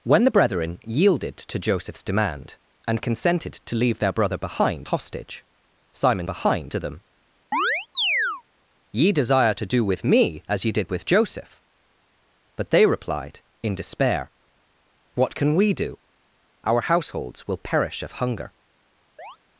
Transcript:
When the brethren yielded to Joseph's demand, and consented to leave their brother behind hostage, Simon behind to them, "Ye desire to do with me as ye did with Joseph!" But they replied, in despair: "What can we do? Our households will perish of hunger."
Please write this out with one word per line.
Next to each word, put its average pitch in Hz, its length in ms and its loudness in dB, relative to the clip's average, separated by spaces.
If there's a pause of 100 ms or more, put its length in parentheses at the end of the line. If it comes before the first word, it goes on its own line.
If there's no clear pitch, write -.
When 151 200 6
the 247 80 6
brethren 90 520 2
yielded 120 540 2
to - 220 -6
Joseph's - 420 -2
demand, 92 560 -2 (300)
and 113 160 -2
consented 170 500 -2
to - 220 -8
leave 117 240 0
their 101 120 2
brother 95 260 0
behind 90 520 -2
hostage, - 600 -8 (480)
Simon 107 340 0
behind 90 520 -4
to 104 80 -2
them, 80 240 -6 (1900)
"Ye 151 200 4
desire 127 420 2
to 107 120 -6
do 117 180 2
with 98 200 0
me 127 440 2
as 101 160 -2
ye 113 60 2
did 104 220 -2
with 90 140 -4
Joseph!" - 580 0 (920)
But - 140 -4
they 202 160 6
replied, 76 540 -2 (240)
in 104 100 0
despair: 92 560 0 (880)
"What 123 180 2
can 147 220 2
we 202 180 4
do? 73 240 -4 (640)
Our 117 180 2
households - 680 -2
will 92 100 -2
perish 107 460 -2
of - 180 -8
hunger." 123 300 -4 (1080)